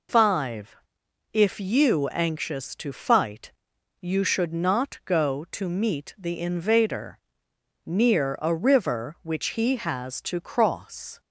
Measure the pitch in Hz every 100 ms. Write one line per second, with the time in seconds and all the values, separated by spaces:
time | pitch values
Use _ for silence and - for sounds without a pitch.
0 | _ 233 214 175 131 110 104 - _ _
1 | _ _ _ 220 202 - 190 240 294 160
2 | 139 - 170 156 - 139 - - 147 -
3 | - 226 113 107 - _ _ _ _ _
4 | 175 190 190 - 170 165 180 208 277 -
5 | - 170 147 135 165 - 185 180 220 147
6 | - - 170 175 175 175 175 226 220 110
7 | 107 - _ _ _ _ _ _ - 185
8 | 240 185 135 135 165 165 220 277 160 117
9 | 123 - 160 160 - - 233 254 175 131
10 | 127 - - 175 - - 214 92 92 -
11 | - - _